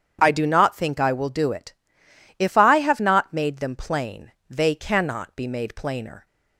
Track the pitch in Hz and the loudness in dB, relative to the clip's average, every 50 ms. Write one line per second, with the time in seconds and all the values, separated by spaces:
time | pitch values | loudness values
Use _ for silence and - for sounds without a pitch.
0 | _ _ _ - 156 156 151 151 151 151 160 170 196 - - - 175 151 139 143 | _ _ _ 2 2 2 4 2 0 2 4 4 2 2 0 -4 -6 -4 -2 -2
1 | 135 131 131 127 139 139 131 156 156 135 107 87 _ - _ _ _ _ _ _ | -2 -2 0 -2 -6 -6 -4 -2 -2 -2 -4 -6 _ -16 _ _ _ _ _ _
2 | _ _ _ _ _ _ _ _ 190 190 - 220 208 233 285 311 185 - 285 - | _ _ _ _ _ _ _ _ -4 2 4 6 6 6 6 4 4 0 0 2
3 | 214 196 190 190 - _ - 156 151 147 143 139 139 131 127 - - - 165 147 | 2 2 2 2 0 _ -6 -4 -4 -4 -4 -4 -8 -8 -8 -10 -6 -4 -4 -4
4 | 127 110 101 101 78 - _ _ _ _ 131 135 156 160 151 _ - - 214 196 | -4 -6 -10 -16 -20 -20 _ _ _ _ -4 0 0 0 0 _ -4 -2 0 0
5 | 180 147 120 113 98 _ _ - 127 123 123 120 117 113 - - - 147 131 127 | 0 -2 -6 -8 -10 _ _ -10 -8 -8 -6 -6 -8 -8 -10 -10 -8 -8 -6 -6
6 | 110 110 - 107 _ _ _ _ _ _ _ | -10 -12 -16 -20 _ _ _ _ _ _ _